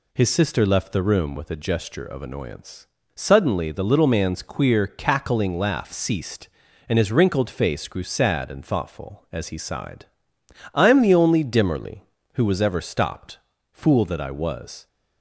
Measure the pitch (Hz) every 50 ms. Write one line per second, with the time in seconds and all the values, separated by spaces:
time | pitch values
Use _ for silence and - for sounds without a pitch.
0 | _ _ _ - 127 117 - - 160 - - 127 110 98 98 95 - - - 101
1 | 90 104 107 95 80 73 69 71 73 _ 85 78 - - 87 78 - - - -
2 | 64 - - 67 69 64 65 71 67 58 50 - _ - - - - _ _ _
3 | _ _ _ - - - 190 220 190 143 101 90 82 78 76 - 95 104 131 151
4 | 160 139 120 104 95 92 90 - - - - - 143 131 117 107 98 - _ -
5 | - - 139 135 - - 123 110 104 95 87 85 101 104 90 60 - - - -
6 | - - 117 82 69 - - - - _ _ _ _ _ _ _ _ - 117 113
7 | 110 95 107 143 185 185 - 139 123 - - - 120 87 73 71 - - - 92
8 | 90 - - - 131 107 85 71 65 60 69 69 - - 104 85 62 - - -
9 | - - 101 - _ _ - 82 80 - - 80 - - 80 67 - 50 50 -
10 | - _ _ _ _ _ _ _ _ _ _ - - - _ 139 165 220 262 285
11 | 240 202 180 175 170 165 165 160 151 120 107 113 101 90 78 65 55 50 - -
12 | _ _ _ _ _ _ _ - 120 101 95 90 104 104 90 85 - - - -
13 | 101 - - - - - - _ _ _ _ _ _ _ _ _ - 156 143 120
14 | 104 82 90 76 71 67 69 71 80 82 67 60 58 - - - _ _ _ _
15 | _ _ _ _